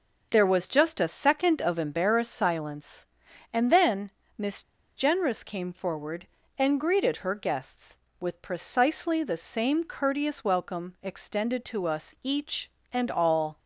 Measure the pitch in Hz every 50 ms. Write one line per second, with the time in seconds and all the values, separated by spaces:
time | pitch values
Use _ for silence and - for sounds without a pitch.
0 | _ _ _ _ _ _ - 220 208 185 185 180 175 - - 269 320 320 - -
1 | 180 160 - - - 285 302 - - 359 320 - - 175 170 170 160 147 143 165
2 | 175 208 226 233 233 233 - - 214 180 170 160 151 151 147 147 - - - -
3 | - _ _ _ _ - - - - _ - 233 240 247 311 370 370 262 202 196
4 | 202 196 _ _ _ _ _ - 208 202 196 - - _ _ _ _ _ _ -
5 | 262 277 339 381 359 277 226 - - - - 196 180 180 175 - - 180 160 151
6 | 147 151 165 175 - _ _ _ _ _ _ - 269 277 285 269 294 330 370 403
7 | 330 185 151 - - 185 202 208 - 190 151 131 131 - - - - - - _
8 | _ _ _ _ 180 175 - _ - - 185 170 - - - 254 247 302 311 -
9 | - 330 330 320 320 240 - - - - - 226 226 262 294 320 330 - - -
10 | 285 269 277 285 294 294 285 - - 208 185 180 180 - 185 170 175 180 180 _
11 | - 196 - - - - - 208 214 233 254 247 - - - 208 180 165 156 156
12 | - - - _ - 262 277 285 294 - - - - _ _ _ _ _ - 247
13 | 247 233 - 175 170 165 160 160 156 156 156 _ _